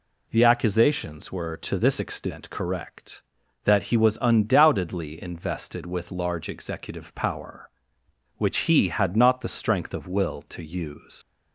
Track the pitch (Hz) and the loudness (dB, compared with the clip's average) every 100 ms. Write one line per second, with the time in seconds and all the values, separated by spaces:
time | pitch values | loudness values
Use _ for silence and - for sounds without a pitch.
0 | _ _ _ 113 120 120 110 101 127 - | _ _ _ 4 6 6 2 4 4 2
1 | 82 76 - 92 85 80 - 95 120 - | -8 -12 -8 -6 -4 -6 -4 2 2 2
2 | - - 95 78 - - 90 90 - - | -4 -4 -6 -8 -12 -6 -4 -4 -6 -18
3 | - - _ _ _ _ - 104 - 113 | -20 -20 _ _ _ _ 2 2 2 4
4 | 110 107 123 113 104 131 156 113 85 92 | 4 2 2 4 4 6 6 4 -2 -4
5 | 78 78 90 85 92 80 - 90 85 90 | -6 -8 -8 -6 -4 -4 -6 -8 -4 -6
6 | - 90 87 87 82 80 - 87 - 82 | -4 -4 -2 -2 -6 -8 -6 -8 -8 -10
7 | 80 - 101 78 73 - - _ _ _ | -12 -4 -4 -4 -12 -16 -20 _ _ _
8 | _ _ _ _ 104 - - 160 95 - | _ _ _ _ -2 0 2 4 4 0
9 | 95 101 123 127 117 - - 95 - 82 | 0 4 4 2 -4 -2 0 0 -2 -8
10 | 80 98 85 73 - - 80 87 78 71 | -2 0 0 -4 -10 -12 -8 -6 -6 -10
11 | - - - _ _ | -14 -16 -16 _ _